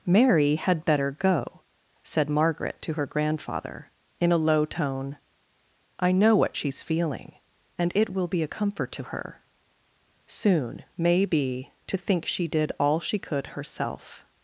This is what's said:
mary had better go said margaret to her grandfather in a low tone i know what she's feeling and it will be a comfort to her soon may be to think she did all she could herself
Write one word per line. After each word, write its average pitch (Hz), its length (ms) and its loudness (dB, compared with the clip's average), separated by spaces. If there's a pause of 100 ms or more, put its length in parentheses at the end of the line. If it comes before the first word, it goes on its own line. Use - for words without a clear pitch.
mary 175 500 4
had 165 280 0
better 143 280 0
go 170 500 -2 (400)
said - 260 -2
margaret 151 540 0
to 160 120 -4
her 147 120 -2
grandfather 151 880 -4 (280)
in 175 120 4
a 170 60 4
low 156 280 4
tone 139 520 -4 (840)
i 180 120 2
know 208 240 4
what 143 200 2
she's - 260 -6
feeling 160 540 -4 (420)
and 175 160 0
it 214 160 2
will 190 180 -2
be 170 140 -2
a 156 60 -2
comfort 202 460 -4
to - 120 -8
her - 380 -10 (840)
soon 135 580 0 (120)
may 175 300 2
be 131 480 -2 (140)
to 180 100 -2
think 180 280 0
she 170 220 -4
did 156 320 0
all 147 200 2
she - 180 -4
could 139 300 -4
herself - 760 -8 (200)